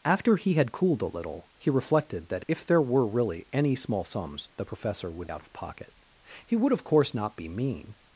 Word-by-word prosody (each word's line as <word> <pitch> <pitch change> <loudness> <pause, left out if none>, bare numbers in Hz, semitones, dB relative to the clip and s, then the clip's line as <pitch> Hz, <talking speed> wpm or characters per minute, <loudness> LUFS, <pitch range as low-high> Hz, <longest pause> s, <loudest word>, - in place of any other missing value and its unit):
After 195 +8 +4
he 190 -1 0
had 145 -7 +3
cooled 180 -1 +1
a - - -1
little 85 0 -9
he - - 0
reflected 135 - +1
that 90 - -4
if 160 0 -2
there 170 -1 +6
were 130 -2 +3
really 110 -5 -1
any 140 0 +2
small 110 -7 -3
sums 75 -6 -5
the - - -5
professor - - -4
would 85 +1 -10
out - - -8
of - - -24
pocket, - - -13 0.5
he 235 - +1
would 265 +3 +3
of 240 - +1
course 150 -3 +4
not 105 -3 -4
be 85 - -10
mean. 110 +2 -5
130 Hz, 215 wpm, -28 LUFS, 100-160 Hz, 0.5 s, there